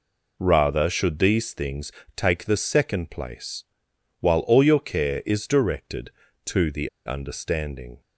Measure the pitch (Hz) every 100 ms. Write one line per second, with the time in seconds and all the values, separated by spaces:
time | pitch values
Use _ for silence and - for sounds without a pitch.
0 | _ _ _ _ 90 80 73 73 82 -
1 | 92 78 95 110 - - 71 69 73 -
2 | - - 95 90 - 104 - 151 - 101
3 | 80 - 64 57 - - _ _ _ _
4 | _ _ 87 82 - 123 143 147 - 85
5 | 73 69 - 104 - 143 104 71 _ 65
6 | 60 _ _ _ - 101 80 73 71 _
7 | - 69 69 - - 82 76 67 60 60
8 | _